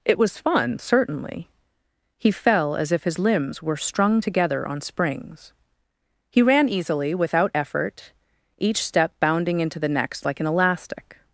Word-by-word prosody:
It 455 - +4
was 220 -4 +1
fun, 320 -7 0
certainly. 245 +1 -1 0.7
He 225 - +3
fell 180 -9 +2
as 150 - -3
if 170 -3 +1
his 175 -1 -3
limbs 185 -9 0
were 155 -1 -2
strung 205 +9 +2
together 180 -9 -1
on 145 +1 -7
springs. 150 -3 -5 0.8
He 245 - +4
ran 270 +3 +5
easily, 165 -6 -2
without 170 +2 +1
effort, 145 - -4 0.4
each 210 +2 0
step 165 -2 +1
bounding 170 +2 +1
into 165 0 -3
the 150 -1 -1
next 140 -2 -3
like 140 0 -3
an 155 - -2
elastic. 180 +2 -1
175 Hz, 155 wpm, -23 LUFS, 155-210 Hz, 0.8 s, ran